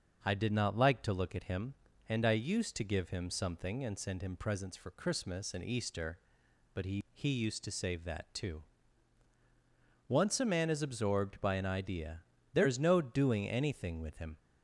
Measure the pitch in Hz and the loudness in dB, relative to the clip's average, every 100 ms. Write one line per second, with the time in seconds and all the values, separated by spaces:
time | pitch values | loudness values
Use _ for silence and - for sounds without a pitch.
0 | _ _ 98 101 110 107 104 101 135 131 | _ _ 0 2 2 4 2 6 4 4
1 | - 92 92 95 - 110 123 - _ _ | 0 0 0 -4 -2 -4 -4 -10 _ _
2 | - 113 113 110 131 220 220 - 101 98 | -2 2 4 2 2 -2 -2 -4 0 0
3 | 87 92 87 - 92 85 90 120 127 98 | 0 -4 -4 -2 -2 -2 -4 -4 -4 -4
4 | - 92 92 90 110 101 95 - 92 - | -6 -4 -6 -4 -2 -2 -4 -10 -14 -6
5 | 175 165 - 90 104 92 92 120 - - | -4 -2 -4 -6 -6 -6 -4 -4 -4 -6
6 | 80 82 _ _ _ _ _ - 95 98 | -6 -6 _ _ _ _ _ -6 -4 -4
7 | - - 143 131 110 - - - 95 87 | -6 -4 -2 0 -2 -2 -8 -4 -4 -4
8 | 85 80 - - 101 78 - _ _ _ | -4 -8 -8 -8 -6 -6 -12 _ _ _
9 | _ _ _ _ _ _ _ _ _ _ | _ _ _ _ _ _ _ _ _ _
10 | - 127 202 - 247 170 160 151 147 113 | 0 2 4 2 2 2 2 0 -2 0
11 | 104 101 101 - 101 95 95 95 95 90 | 2 2 0 -2 0 0 0 -2 -2 -4
12 | 78 80 - _ _ 143 139 123 160 180 | -4 -10 -16 _ _ 4 4 4 4 4
13 | 131 135 139 107 98 113 110 - 90 80 | 4 2 4 4 2 0 0 -2 -6 -4
14 | 80 - 80 76 _ _ | -6 -8 -10 -12 _ _